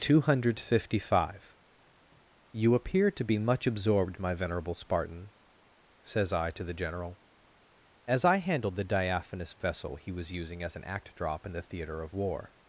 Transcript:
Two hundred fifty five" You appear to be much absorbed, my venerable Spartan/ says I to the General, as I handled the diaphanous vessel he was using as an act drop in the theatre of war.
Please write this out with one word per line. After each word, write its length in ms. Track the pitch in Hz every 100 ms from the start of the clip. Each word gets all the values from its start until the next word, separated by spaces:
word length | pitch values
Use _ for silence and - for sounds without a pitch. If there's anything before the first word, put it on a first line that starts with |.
Two 200 | - 151
hundred 380 | 147 135 120 107
fifty 540 | - 113 - 107 -
five" 420 | 95 80 98 - _ _ _ _ _ _ _ _ _ _
You 220 | 110 113
appear 380 | 120 - 185 202
to 120 | -
be 140 | 110 107
much 300 | 110 131 131
absorbed, 520 | 107 104 101 92 -
my 140 | 92
venerable 400 | 87 87 87 82
Spartan/ 580 | 85 - 90 82 85 98 _ _ _ _ _ _ _
says 320 | - 110 95
I 160 | 90 82
to 140 | -
the 100 | 87
General, 460 | 85 85 87 87 92 _ _ _ _ _ _ _ _ -
as 180 | 127
I 120 | 175 190
handled 400 | 180 151 104 95
the 120 | 95
diaphanous 640 | 98 92 90 - 92 85
vessel 440 | - 92 80 - 78
he 140 | -
was 200 | 90 80
using 320 | 87 82 87
as 120 | 87
an 80 | -
act 280 | - 98 -
drop 320 | - 85 78
in 60 | 101
the 100 | 85
theatre 400 | - 90 78 80
of 140 | 80
war. 400 | 95 98 80 - _